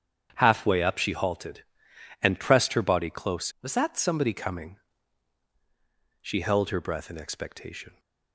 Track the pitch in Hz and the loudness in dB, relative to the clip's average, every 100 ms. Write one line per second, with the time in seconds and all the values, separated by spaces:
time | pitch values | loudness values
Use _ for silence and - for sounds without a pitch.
0 | _ _ _ - 120 110 107 92 87 - | _ _ _ 4 4 6 2 4 2 0
1 | - - 95 85 80 - _ _ _ - | -4 0 -2 -2 -10 -14 _ _ _ -20
2 | - - 101 92 - 131 - - 101 90 | -20 0 0 0 4 6 6 0 2 2
3 | 85 - 101 87 - - 135 240 311 - | 0 -4 -4 -4 -6 -10 -6 -2 -2 -2
4 | - 160 123 98 - 90 80 95 _ _ | -2 0 -2 -2 -6 -8 -12 -18 _ _
5 | _ _ _ _ _ _ _ _ _ _ | _ _ _ _ _ _ _ _ _ _
6 | _ _ - 98 82 101 98 90 85 78 | _ _ -4 -4 0 0 0 -4 -4 -8
7 | - 82 78 - 82 - 85 87 - _ | -8 -12 -10 -10 -12 -12 -14 -14 -16 _
8 | _ _ _ | _ _ _